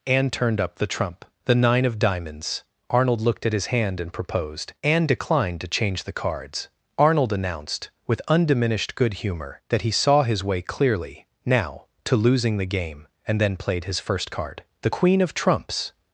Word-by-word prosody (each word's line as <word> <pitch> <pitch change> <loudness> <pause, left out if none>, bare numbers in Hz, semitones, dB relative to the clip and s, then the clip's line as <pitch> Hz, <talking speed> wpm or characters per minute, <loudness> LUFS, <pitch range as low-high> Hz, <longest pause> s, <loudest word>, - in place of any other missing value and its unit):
Anne 135 0 +3
turned 115 -3 0
up 90 -2 -2
the 105 - -1
trump 90 -2 -4 0.2
the 125 -2 +5
nine 125 +1 +4
of 115 -4 -1
Diamonds. 85 -8 -2 0.3
Arnold 125 -2 +3
looked 115 +1 0
at 115 - +1
his 105 -3 0
hand 105 -7 0
and 85 0 -6
"proposed." 75 -2 -5
Anne 160 +3 +4
declined 135 - 0
to 90 - -7
change 95 0 -1
the - - -7
cards. - - -5 0.3
Arnold 145 -5 +5
announced, 90 -7 -4 0.2
with 115 - 0
undiminished 140 - +2
good 120 -6 +1
humor, 85 -8 -6
that - - +1
he 115 - 0
saw 145 +7 +5
his 110 -7 -1
way 95 -2 -1
clearly, 110 -1 -1 0.2
now, - - 0 0.2
to - - +3
losing 120 -1 +3
the 95 - -1
game, 80 -6 -5 0.2
and 110 0 0
then 100 -3 +2
played 90 -2 -3
his 95 0 -2
first - - -3
card - - -7 0.2
the - - +1
Queen 185 +1 +4
of 180 -5 +1
Trumps! - - 0
110 Hz, 180 wpm, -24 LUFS, 90-125 Hz, 0.3 s, the